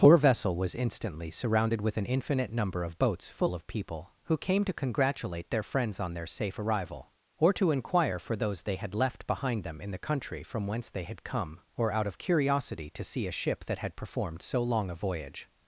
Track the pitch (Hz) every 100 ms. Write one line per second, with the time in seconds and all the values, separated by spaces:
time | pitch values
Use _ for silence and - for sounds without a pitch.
0 | 143 160 135 117 101 87 92 - 123 -
1 | 104 78 82 - 117 110 113 110 104 107
2 | 101 131 - 135 127 117 101 90 85 82
3 | 123 87 - - 180 87 - 110 95 80
4 | 92 _ - 160 - 196 196 - 131 117
5 | 135 - 104 85 - 113 - 135 117 101
6 | 92 85 82 - 104 - 107 107 82 69
7 | - _ _ _ 170 - 180 139 - 175
8 | 139 92 - 107 107 101 - 92 101 101
9 | 127 - - 101 131 117 85 78 98 95
10 | - 147 - 76 - 117 101 113 - 98
11 | 85 92 - 123 85 78 _ - 113 107
12 | 104 - - 170 139 139 - 87 76 -
13 | 95 131 95 - 151 - - 104 101 -
14 | 110 - 92 85 - 127 120 113 98 85
15 | 98 85 71 - - _